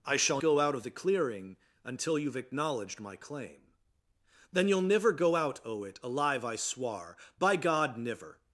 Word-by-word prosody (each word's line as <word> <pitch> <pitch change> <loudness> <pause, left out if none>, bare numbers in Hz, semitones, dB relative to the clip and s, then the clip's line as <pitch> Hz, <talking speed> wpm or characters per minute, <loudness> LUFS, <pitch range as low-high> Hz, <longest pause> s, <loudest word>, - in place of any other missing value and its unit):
"I 140 - +2
shall 140 - +4
go 150 -2 +4
out 145 -1 +2
of 120 - -9
the - - -9
clearing, 100 - -2 0.3
until 150 +6 -2
you've 145 -3 -4
acknowledged 130 -6 -4
my 100 -2 -12
claim." 135 - -12 0.9
"Then 180 +1 +3
you'll 195 -2 +4
niver 215 +4 +4
go 170 -2 +3
out 155 -5 -1
o' 110 -2 -7
it 95 0 -14
alive 130 0 0
I 115 -2 -4
swar 100 -9 -5 0.2
by 190 +2 +4
God! 155 -7 +1
niver!" 115 -1 -9
140 Hz, 175 wpm, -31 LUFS, 115-165 Hz, 0.9 s, shall